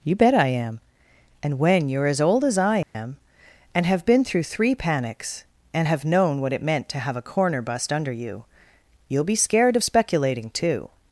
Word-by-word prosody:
You 165 +4 0
bet 235 +5 +6
I 250 - +5
am, 120 -3 -4 0.6
and 145 -2 -3
when 165 -2 +3
you're 135 +2 -1
as 145 0 0
old 190 - +3
as 265 -8 +1
I 205 +3 +2
am, 125 - -8 0.6
and 175 0 +2
have 185 -1 0
been 245 +3 +5
through 180 -9 -1
three 220 - 0
panics, 145 - -4 0.3
and 165 -1 +1
have 155 -2 -1
known 170 -4 +2
what 135 0 -2
it - - -4
meant 150 -3 -2
to 140 - -5
have 130 -1 -5
a - - -7
corner 180 - -1
bust 120 +4 -4
under 150 -3 -2
you, 120 0 -10 0.6
you'll 140 +2 -1
be 215 +5 -1
scared 240 +2 +4
of 240 - +2
speculating 135 - +1
too." 165 +5 -2
155 Hz, 200 wpm, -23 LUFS, 135-190 Hz, 0.6 s, bet